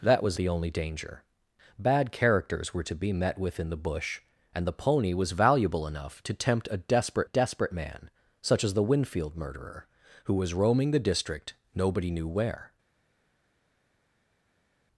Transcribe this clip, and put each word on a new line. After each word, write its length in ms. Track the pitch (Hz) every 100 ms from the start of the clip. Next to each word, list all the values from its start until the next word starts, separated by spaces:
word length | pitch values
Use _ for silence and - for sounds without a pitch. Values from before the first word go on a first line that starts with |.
That 220 | 110 127
was 160 | 104 87
the 120 | 90
only 220 | 85 85
danger. 520 | 82 80 78 - - _ _ _ _ - -
Bad 340 | 110 143 127
characters 640 | - 120 98 - 80 82
were 100 | 90
to 120 | 82 82
be 160 | 101
met 260 | 90 87 -
with 220 | 92 -
in 100 | 82
the 60 | 80
bush 440 | 80 76 - - _ _ _
and 120 | 87 90
the 60 |
pony 420 | - - 147 98
was 180 | 90 90
valuable 540 | 87 113 139 98 82 78
enough 380 | 73 71 -
to 100 | -
tempt 340 | 107 - 117 -
a 60 | 104
desperate 520 | - 120 - -
desperate 500 | - 127 123 - 98
man, 380 | 87 76 - - _ _ _
such 200 | - 117
as 120 | 107
the 80 | 98
Winfield 520 | 104 143 131 90 76
murderer, 520 | 80 71 - - - - _ _ -
who 100 | -
was 180 | 95 92
roaming 380 | 85 107 123 143
the 100 | 147
district, 540 | 101 87 - 76 - - _
nobody 360 | 92 95 92 90
knew 180 | 85 80
where. 440 | 90 113 - - _ _ _ _ _ _ _ _ _ _ _ _ _ _ _ _ _ _ _ _ _ _